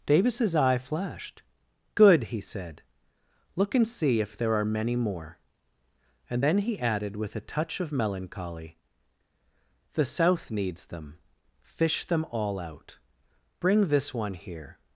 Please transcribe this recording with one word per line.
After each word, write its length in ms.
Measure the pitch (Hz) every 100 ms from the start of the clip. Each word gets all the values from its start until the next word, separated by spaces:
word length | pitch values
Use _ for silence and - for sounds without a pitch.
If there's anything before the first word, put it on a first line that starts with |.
Davis's 500 | - 151 226 - 220
eye 220 | 160 131 127
flashed. 640 | - 151 185 87 - - _ _ _ _ _
"Good!" 300 | - 208 165
he 160 | 113 113
said. 400 | - 101 87 80 _ _ _ _ _ _ _
"Look 200 | - 202
and 120 | 254 220
see 340 | - 147 113
if 140 | 107
there 200 | - 113
are 100 | 110
many 300 | 107 107 117
more," 440 | 120 113 90 80 - _ _ _ _ _ _ _ _ _
and 140 | 123
then 180 | 139 196
he 200 | 202 185
added 380 | 120 104 101 101
with 180 | 107
a 60 | 110
touch 400 | - - 165 -
of 120 | 160
melancholy, 880 | 143 107 95 92 - 87 82 80 - _ _ _ _ _ _ _ _ _ _ _
"The 100 | -
South 460 | 139 - 170 175 -
needs 360 | 107 95 85 -
them: 320 | 82 76 78 _ _ _ _
fish 420 | _ - 165 -
them 200 | - 160 160
all 280 | 113 107 98
out. 400 | 85 73 - - _ _ _ _ _ _
Bring 260 | 180 208 185
this 260 | 147 -
one 220 | 120 104
here." 440 | 90 - 82 76 - _